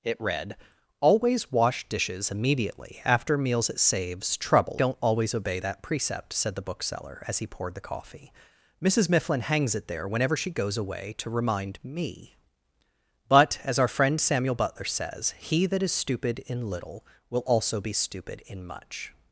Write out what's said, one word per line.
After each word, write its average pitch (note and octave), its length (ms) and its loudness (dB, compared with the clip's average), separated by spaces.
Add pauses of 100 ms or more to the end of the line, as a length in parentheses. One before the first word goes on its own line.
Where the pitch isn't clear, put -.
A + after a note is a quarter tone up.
It A2+ 160 -2
read: F#2 360 -2 (440)
ALWAYS A#3 520 4
WASH B2 360 2
DISHES G2 440 -4
IMMEDIATELY A2+ 720 -2
AFTER B2+ 320 4
MEALS B2 320 2
IT - 100 -4
SAVES F#2 580 0
TROUBLE - 440 4
"Don't C3 260 0
always A2+ 340 2
obey F#2+ 260 -2
that F#2+ 200 -4
precept," - 540 -4
said G2+ 200 -2
the G2 80 -6
bookseller - 640 -8
as A#2+ 120 -2
he A2+ 80 -4
poured F2+ 280 -8
the G2 60 -10
coffee. - 500 -10 (480)
"Missus F#3+ 300 2
Mifflin D#3+ 320 2
hangs C#3 340 0
it G#2 140 -6
there E2 180 -4
whenever B2 300 2
she - 140 -4
goes G2+ 260 -2
away, F#2+ 400 -6
to - 140 -8
remind G#2+ 520 0
me. C#3+ 540 -8 (960)
But, C#3+ 340 8
as C3 140 0
our B2+ 100 6
friend C#3+ 320 2
Samuel C3 340 0
Butler - 300 -2
says, - 540 -4
he E3 260 0
that F#3+ 180 0
is F#3+ 100 -2
stupid - 480 -2
in B2 280 -4
little F2 380 -8 (240)
will A#2+ 160 0
also A2+ 340 2
be G2+ 140 -4
stupid - 520 -6
in F#2 200 -10
much. - 480 -12 (160)